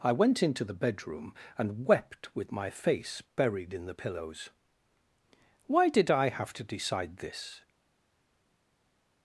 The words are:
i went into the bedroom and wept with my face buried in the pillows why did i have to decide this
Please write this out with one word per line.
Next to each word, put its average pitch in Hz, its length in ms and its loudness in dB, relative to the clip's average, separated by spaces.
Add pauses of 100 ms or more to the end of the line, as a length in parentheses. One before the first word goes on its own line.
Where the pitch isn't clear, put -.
i 123 100 4
went 220 280 6
into 143 220 2
the 104 100 -6
bedroom 98 640 -4 (220)
and 107 280 -4
wept - 500 2
with 101 160 -4
my 98 200 -4
face - 500 -2 (140)
buried 98 360 0
in 90 140 -8
the 90 80 -8
pillows 82 600 -8 (1160)
why 339 220 6
did 226 200 4
i 135 200 4
have - 240 -6
to - 100 -10
decide 92 540 -4
this - 460 -12 (1600)